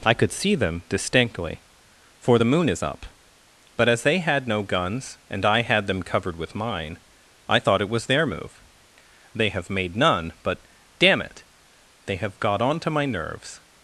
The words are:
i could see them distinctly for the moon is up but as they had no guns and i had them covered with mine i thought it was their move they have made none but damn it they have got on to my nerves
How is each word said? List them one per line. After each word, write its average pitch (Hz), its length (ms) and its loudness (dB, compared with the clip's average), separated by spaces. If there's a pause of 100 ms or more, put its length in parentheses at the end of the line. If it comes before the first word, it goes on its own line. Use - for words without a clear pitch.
i 113 120 6
could 107 160 2
see 196 240 0
them 85 340 -2
distinctly 98 720 0 (560)
for 120 220 4
the 113 100 4
moon 151 220 2
is 85 120 -4
up 76 220 -6 (720)
but 117 140 4
as 117 140 0
they 160 160 2
had 143 280 -2
no 107 140 0
guns 98 560 -4 (100)
and 98 160 -4
i 107 160 4
had 107 280 0
them 92 160 -2
covered 95 340 -4
with 82 180 -8
mine 90 440 -6 (500)
i 113 100 4
thought 101 220 4
it 98 80 -2
was 113 160 -2
their 151 200 2
move - 380 -8 (720)
they 107 140 0
have 90 180 -6
made 92 300 -4
none 107 340 2 (100)
but 92 220 -4 (360)
damn 170 200 6
it - 240 -12 (600)
they 98 100 -4
have 98 240 -8
got 104 220 0
on 151 180 0
to 160 100 -4
my 151 140 0
nerves 82 560 -8 (240)